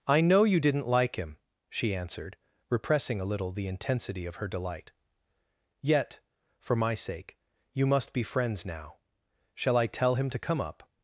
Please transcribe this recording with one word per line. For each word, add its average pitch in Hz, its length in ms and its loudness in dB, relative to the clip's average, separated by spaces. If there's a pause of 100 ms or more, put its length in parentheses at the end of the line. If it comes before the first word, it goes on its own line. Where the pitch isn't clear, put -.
"I 147 120 6
know 180 240 6
you 196 160 4
didn't 143 280 2
like 123 300 2
him," 78 200 -6 (320)
she 107 240 -2
answered, 92 420 -6 (360)
repressing 123 500 0
a 92 40 -2
little 98 260 -2
the 98 160 -4
intensity 95 580 -4
of 87 120 -8
her 104 100 -6
delight. 90 440 -6 (880)
"Yet, 143 420 0 (360)
for - 180 0
my 113 200 0
sake, - 420 -6 (360)
you 135 120 2
must 135 260 2
be 123 120 -2
friends 113 420 -2
now. 80 320 -10 (560)
Shall 123 240 0
I 120 80 4
tell 127 300 0
him 135 160 0
to 120 100 -4
come 160 220 -2
up?" - 280 -8 (140)